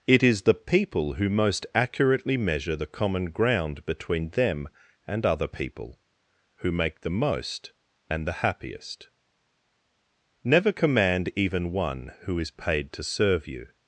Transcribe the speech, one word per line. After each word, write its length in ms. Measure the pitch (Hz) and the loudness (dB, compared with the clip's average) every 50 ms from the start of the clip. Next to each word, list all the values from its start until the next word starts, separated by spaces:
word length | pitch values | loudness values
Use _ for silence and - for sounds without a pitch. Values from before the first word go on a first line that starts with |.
| _ | _
It 160 | - 131 123 135 | 6 6 8 8
is 200 | 123 113 98 - | 4 4 6 4
the 120 | 117 104 | 4 4
people 580 | - _ - 175 196 208 - - 90 76 73 67 | 4 _ 0 2 2 2 2 -2 -2 -2 0 0
who 160 | 73 101 98 | 0 0 2
most 360 | 98 107 107 104 92 - - - - | 2 2 2 2 0 -2 -8 -2 0
accurately 600 | 110 123 - - - 139 131 131 123 - 131 135 | 0 0 0 0 0 2 2 2 2 0 -2 -2
measure 400 | 127 110 90 78 73 69 82 78 | 0 0 0 0 -2 -2 -4 -4
the 160 | 73 76 - | -4 -6 -10
common 380 | - - 107 98 95 92 92 87 | -4 -4 -2 -2 0 -2 -4 -4
ground 560 | 80 - 110 123 123 95 80 76 76 73 - | -2 0 0 2 2 0 -2 -4 -6 -8 -6
between 440 | - - _ - - 90 80 82 80 | -8 -8 _ -4 -2 -2 -2 -2 -2
them 380 | - 123 127 107 80 73 71 71 _ _ - _ _ _ _ | 0 0 0 0 0 -4 -6 -10 _ _ -20 _ _ _ _
and 200 | - 95 110 113 | -6 -6 -2 0
other 220 | 98 82 76 78 | 0 0 0 -2
people 500 | - - - 71 65 _ 60 57 57 62 _ _ _ _ _ _ _ _ _ _ _ _ | -6 -4 -6 -8 -8 _ -12 -12 -12 -14 _ _ _ _ _ _ _ _ _ _ _ _
who 160 | _ - 90 | _ -4 -2
make 300 | 85 85 82 80 - _ | 0 0 -2 -2 -2 _
the 140 | - 82 85 | -6 -4 -2
most 560 | 107 143 143 92 64 58 - - - - - _ _ _ _ _ _ _ _ | 0 0 0 -2 -4 -6 -10 -12 -14 -16 -20 _ _ _ _ _ _ _ _
and 180 | 80 80 80 | -4 -4 -2
the 140 | 82 90 - | -4 -4 -2
happiest. 680 | - 104 - _ - 65 - - - - - _ - _ _ _ _ _ _ _ _ _ _ _ _ _ _ _ _ _ _ _ _ _ _ _ _ _ _ _ _ | -2 -2 -2 _ -10 -12 -12 -12 -14 -16 -16 _ -18 _ _ _ _ _ _ _ _ _ _ _ _ _ _ _ _ _ _ _ _ _ _ _ _ _ _ _ _
Never 280 | 120 143 175 196 220 | 4 4 4 4 2
command 600 | 185 - - 156 135 117 98 92 90 92 90 90 - | 0 2 0 2 4 4 4 4 2 2 0 -2 -2
even 380 | 101 101 92 90 90 87 85 85 | -2 -2 0 0 -2 -2 -2 -2
one 400 | 98 87 73 67 65 64 69 - _ | -2 -2 -2 -4 -6 -10 -14 -18 _
who 180 | - - 90 85 | -6 -4 -2 -2
is 120 | 82 - | -2 -6
paid 420 | _ - - - 80 76 71 71 - | _ -6 -2 -2 0 0 -2 -6 -12
to 100 | - 82 | -12 -10
serve 440 | - - - 107 101 92 85 - | -8 0 0 2 2 2 0 -2
you. 220 | 76 67 62 60 - _ _ _ | -8 -12 -12 -14 -18 _ _ _